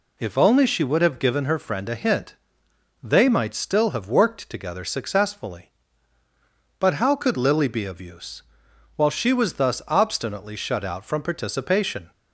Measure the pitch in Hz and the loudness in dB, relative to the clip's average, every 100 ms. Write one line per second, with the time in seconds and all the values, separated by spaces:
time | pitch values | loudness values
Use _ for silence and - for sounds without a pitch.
0 | _ _ 113 131 175 254 262 - 135 156 | _ _ -4 4 6 6 2 0 0 2
1 | 170 127 127 135 135 156 - 98 98 113 | 2 2 0 0 -2 -4 -2 -4 -4 -4
2 | 226 151 - _ _ _ _ _ _ _ | 0 -2 -4 _ _ _ _ _ _ _
3 | 113 156 262 196 107 - - 202 220 120 | 2 4 6 4 0 -4 0 2 2 -2
4 | 95 135 226 - - 95 90 90 87 135 | 0 4 4 0 -12 -8 -8 -8 -6 -8
5 | - 196 202 - 104 87 - _ _ _ | -2 0 0 -4 -12 -12 -20 _ _ _
6 | _ _ _ _ _ _ _ _ 190 147 | _ _ _ _ _ _ _ _ 0 2
7 | 254 277 262 147 131 156 135 113 98 87 | 0 2 0 0 2 2 0 -2 -6 -8
8 | 87 85 - - _ _ _ _ _ - | -14 -14 -16 -18 _ _ _ _ _ 0
9 | 147 - 233 254 208 - 131 113 - 160 | 0 2 0 2 0 0 0 -2 0 2
10 | 220 - 113 101 104 104 - 113 95 90 | 2 0 -6 -8 -10 -10 -4 -4 -2 -8
11 | - 151 147 165 107 - - 196 202 - | -4 -4 -4 -6 -4 -6 0 0 0 -6
12 | 85 _ _ | -12 _ _